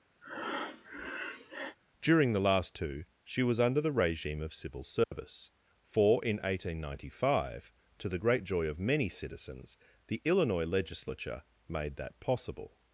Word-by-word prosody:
During 155 -7 +7
the 100 - +3
last 95 -2 +4
two 70 +4 -5 0.2
she 130 - -1
was 120 -2 +3
under 125 +5 +5
the 155 -1 +1
regime 80 - +1
of 80 0 -6
civil - - -7
service - - -2 0.3
for 105 -1 +5
in 105 -3 +1
eighteen 95 -3 -2
ninety 70 -3 -2
five, - - 0 0.3
to - - -4
the 90 - -2
great 120 +2 +4
joy 90 -3 0
of 75 -1 -3
many 130 +8 +2
citizens, 65 -6 -8 0.3
the 110 - -3
Illinois 160 - +4
legislature 95 +3 -3 0.3
made 75 -3 -4
that - - -9
possible. - - -4
95 Hz, 140 wpm, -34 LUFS, 80-120 Hz, 0.3 s, During